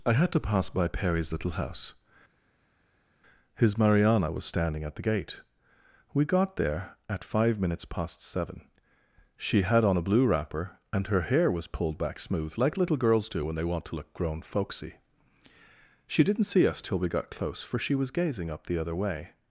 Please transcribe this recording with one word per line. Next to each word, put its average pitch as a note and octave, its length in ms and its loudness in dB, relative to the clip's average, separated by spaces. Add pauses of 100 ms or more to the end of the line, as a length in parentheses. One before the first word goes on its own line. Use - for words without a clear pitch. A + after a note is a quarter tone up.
"I A#2+ 100 4
had D#3 180 4
to - 80 2
pass G2+ 280 0
by F2+ 200 2
Perry's E2 480 0
little E2 200 -2
house. - 420 -6 (1600)
His G#2+ 220 2
Mariana G#2 540 4
was E2 140 -6
standing D#2 380 -2
at D2+ 120 -8
the - 60 -10
gate. G#2+ 400 -4 (720)
We C#3+ 100 2
got F#3 320 2
there D#2+ 400 -2 (140)
at F#2+ 140 -4
five A2 360 2
minutes E2+ 240 0
past - 380 -6
seven. - 480 -6 (640)
She - 260 2
had A2+ 220 4
on F#2+ 140 4
a F2 100 -2
blue A#2+ 180 4
wrapper, D#2+ 520 -2 (160)
and G2 140 0
her G2 140 2
hair C3+ 300 2
was E2+ 160 -4
pulled D#2+ 300 -4
back D2+ 200 -4
smooth D#2+ 380 -4
like C3+ 220 0
little F3 180 2
girls A2+ 320 2
do D2+ 180 -2
when D#2+ 120 -2
they D#2+ 100 -2
want E2+ 220 -2
to - 100 -8
look - 160 -10
grown D#2+ 300 -4
folksy. - 540 -6 (1120)
She - 180 2
didn't G#3 280 0
see E3+ 140 6
us E2 160 0
till - 160 -2
we F2 100 0
got - 220 -2
close, D#2 320 -6
for - 160 -4
she - 160 -2
was C3+ 160 0
gazing A#2 400 -2
up D2+ 160 -10
the F2 120 0
other E2 180 -2
way. F2 360 -4 (200)